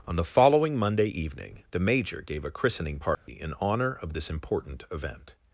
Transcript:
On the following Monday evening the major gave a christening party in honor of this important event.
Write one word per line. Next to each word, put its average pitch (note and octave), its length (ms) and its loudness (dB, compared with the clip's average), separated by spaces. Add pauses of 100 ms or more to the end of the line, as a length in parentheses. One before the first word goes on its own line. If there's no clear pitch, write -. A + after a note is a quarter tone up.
On F2+ 80 -4
the E2+ 80 2
following D3 540 6
Monday G#2+ 320 2
evening D#2 640 -8
the F2+ 80 -2
major G#2+ 420 0
gave D2+ 240 -8
a D2 60 -6
christening D2 500 -2
party D2 420 -4
in D#2 200 -8
honor A#2 320 0
of D#2+ 200 -10
this D#2 180 -4
important D2+ 640 -6
event. - 440 -10 (200)